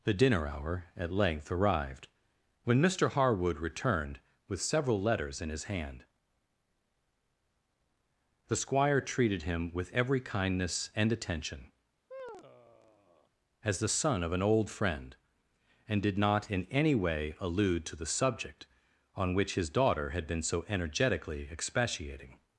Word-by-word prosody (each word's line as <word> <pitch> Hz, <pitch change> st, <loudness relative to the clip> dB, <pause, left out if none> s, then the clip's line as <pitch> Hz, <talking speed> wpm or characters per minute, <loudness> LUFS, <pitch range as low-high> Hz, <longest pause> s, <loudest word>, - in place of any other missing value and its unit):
The 110 Hz, -, +2 dB
dinner 95 Hz, -, +4 dB
hour 80 Hz, +5 st, -6 dB
at 85 Hz, -2 st, -5 dB
length 90 Hz, -6 st, 0 dB
arrived, 85 Hz, -9 st, 0 dB, 0.6 s
when 120 Hz, +3 st, +4 dB
Mister 185 Hz, -3 st, +4 dB
Harwood 105 Hz, -, +2 dB
returned 75 Hz, -3 st, -2 dB, 0.3 s
with -, -, -5 dB
several 135 Hz, -9 st, +2 dB
letters 95 Hz, -10 st, -1 dB
in 80 Hz, -, -5 dB
his 80 Hz, +1 st, -6 dB
hand. 70 Hz, -11 st, -7 dB, 2.4 s
The -, -, 0 dB
Squire 140 Hz, +1 st, +3 dB
treated 110 Hz, -8 st, 0 dB
him 85 Hz, 0 st, -3 dB
with 90 Hz, +1 st, -6 dB
every 125 Hz, +2 st, +2 dB
kindness 95 Hz, -7 st, -1 dB
and 110 Hz, +1 st, +3 dB
attention, 115 Hz, -, -5 dB, 1.9 s
as -, -, -1 dB
the -, -, 0 dB
son 85 Hz, -, +2 dB
of 85 Hz, -, -2 dB
an 90 Hz, +1 st, 0 dB
old 110 Hz, 0 st, +3 dB
friend, 75 Hz, -, -3 dB, 0.7 s
and 105 Hz, -1 st, +1 dB
did 105 Hz, -1 st, 0 dB
not 105 Hz, +1 st, +2 dB
in 90 Hz, -1 st, -2 dB
any 145 Hz, +2 st, +4 dB
way 80 Hz, -7 st, -1 dB
allude 90 Hz, -2 st, +1 dB
to -, -, -7 dB
the -, -, -9 dB
subject -, -, -1 dB, 0.5 s
on 90 Hz, -2 st, 0 dB
which 100 Hz, 0 st, +1 dB
his 95 Hz, -5 st, -1 dB
daughter 75 Hz, -2 st, +2 dB
had 90 Hz, -1 st, -5 dB
been 85 Hz, -1 st, -3 dB
so 85 Hz, 0 st, -1 dB
energetically 80 Hz, -5 st, -1 dB
expatiating. 75 Hz, -, -3 dB
90 Hz, 135 wpm, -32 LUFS, 80-110 Hz, 2.4 s, dinner